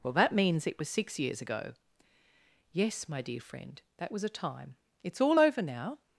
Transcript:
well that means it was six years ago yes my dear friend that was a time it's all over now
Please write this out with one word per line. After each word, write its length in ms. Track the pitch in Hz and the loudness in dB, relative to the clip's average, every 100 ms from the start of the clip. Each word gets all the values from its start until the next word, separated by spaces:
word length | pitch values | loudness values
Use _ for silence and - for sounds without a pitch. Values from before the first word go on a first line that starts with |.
well 100 | 127 | 2
that 200 | 135 247 | 4 4
means 320 | - 190 160 | 6 4 2
it 140 | - - | -2 -4
was 100 | 151 | -4
six 300 | - 202 - | -2 -4 -4
years 240 | 131 - | -4 -4
ago 320 | 117 110 123 120 _ _ _ _ _ _ _ _ _ | -6 -6 -6 -14 _ _ _ _ _ _ _ _ _
yes 380 | 165 214 - - | -2 -2 -2 -8
my 120 | 143 | -6
dear 200 | 123 117 | -6 -8
friend 400 | - - 131 139 _ _ | -10 -14 -14 -18 _ _
that 160 | 175 | -8
was 120 | 214 | -4
a 60 | 208 | -6
time 460 | - 160 127 135 - _ _ | -4 -6 -6 -14 -18 _ _
it's 200 | 180 - | -10 2
all 180 | 277 320 | 4 8
over 240 | 311 254 | 6 4
now 380 | 165 120 165 302 _ | -4 -4 -6 -8 _